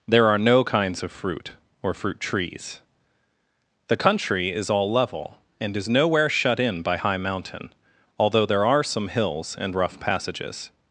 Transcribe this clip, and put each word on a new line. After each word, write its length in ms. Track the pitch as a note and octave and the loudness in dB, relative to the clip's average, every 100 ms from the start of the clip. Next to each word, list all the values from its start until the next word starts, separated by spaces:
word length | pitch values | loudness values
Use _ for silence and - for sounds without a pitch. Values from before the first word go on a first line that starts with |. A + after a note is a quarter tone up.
| - | 6
There 200 | A#2 A2 | 6 6
are 100 | G#2 | 6
no 260 | A2+ B2+ | 6 6
kinds 400 | B2 G#2+ F#2+ E2+ | 6 2 2 -2
of 80 | F2 | -8
fruit 400 | - G2 E2 - - _ _ | -6 -6 -6 -10 -20 _ _
or 120 | G2 | -6
fruit 260 | F2+ G#2 - | -2 -6 -6
trees. 640 | - A2 F2 - - - _ _ _ _ _ _ _ _ _ _ - | -4 -4 -4 -8 -14 -16 _ _ _ _ _ _ _ _ _ _ -2
The 100 | - | 2
country 520 | F#3+ G#3 - F#2+ F2+ | 2 2 -2 -2 -2
is 200 | F2+ G2 | -4 -2
all 220 | G2+ G2+ | 0 2
level, 460 | A#2 B2 E2 - - _ _ | 0 0 -6 -12 -16 _ _
and 160 | A2 G2+ | -6 -4
is 120 | G2+ | 0
nowhere 420 | B2 E3 D#3 D3+ | 2 2 2 0
shut 300 | - C3 A#2 | 0 0 0
in 220 | B2 F2 | -2 -2
by 160 | F2 | -2
high 220 | F2 G#2 F#2+ | 0 0 -2
mountain, 560 | F#2+ F#2+ - - - _ _ _ _ - | -2 -4 -8 -14 -14 _ _ _ _ -2
although 260 | G#2+ A2+ | 2 2
there 200 | G#2 G2+ | 2 2
are 180 | G#2+ C#3+ | 4 2
some 260 | C#3+ A2+ G2 | 0 -4 -4
hills 460 | A#2 G2+ D#2 E2 - | -2 -2 -4 -8 -8
and 160 | G2 | -4
rough 240 | F#2 F2+ - | -2 -2 -2
passages.' 720 | - F#2 - F2 - - - _ _ | -4 -2 -4 -8 -10 -12 -16 _ _